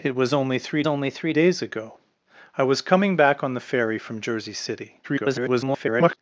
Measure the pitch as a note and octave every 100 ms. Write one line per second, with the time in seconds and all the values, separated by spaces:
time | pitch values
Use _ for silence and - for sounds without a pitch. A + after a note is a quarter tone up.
0 | D3 B2+ B2+ C#3+ C3 B2+ - D3+ D3+ C#3+
1 | C3+ - E3 D3+ F3 F3+ A2 A2 A2 -
2 | _ _ _ - - - C3 C3+ - F#3
3 | G3+ F3 C#3+ C#3 C3+ B2 - B2+ A2+ A2
4 | - A2+ G#2 A2+ G#2+ G2+ - G#2+ G#2 _
5 | - C#3+ A#2+ B2+ B2 B2 C3+ C#3 A2+ A2+
6 | E3+ -